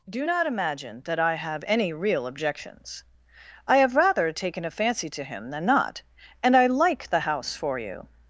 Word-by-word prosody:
Do 250 +9 -5
not 340 +1 +1
imagine 145 - -4
that 165 0 -3
I 165 0 +2
have 155 -1 -6
any 210 -5 +1
real 175 -5 -1
objections; 140 - -7 0.6
I 265 - +6
have 265 -1 +4
rather 320 - +4
taken 175 +1 -6
a - - -4
fancy 215 -3 -1
to 145 -1 -8
him 120 -2 -11
than 150 +3 -6
not, 270 +7 +2 0.4
and 250 +1 +5
I 255 -1 +8
like 300 +4 +1
the 170 - +2
house 150 -1 -3
for 130 -2 -4
you. 115 - -10
165 Hz, 190 wpm, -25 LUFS, 150-250 Hz, 0.6 s, I